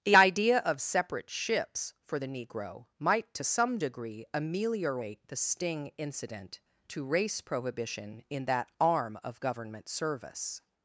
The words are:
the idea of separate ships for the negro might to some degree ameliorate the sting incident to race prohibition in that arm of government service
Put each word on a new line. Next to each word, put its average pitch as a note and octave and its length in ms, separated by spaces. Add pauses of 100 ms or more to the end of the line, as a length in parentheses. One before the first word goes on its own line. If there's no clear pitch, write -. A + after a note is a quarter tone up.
the G3+ 140
idea G3 440
of D3+ 200
separate - 500
ships - 640 (120)
for D3 140
the C3 260
negro G#2 400 (140)
might G3 340
to - 100
some A#3+ 360
degree A#2 540
ameliorate D#3 960
the C3+ 80
sting D#3 640
incident A#2 640 (300)
to D3 160
race F3+ 340
prohibition A#2 920
in C3+ 140
that B2+ 340
arm C#3+ 460
of A#2+ 160
government A2+ 480
service - 720 (240)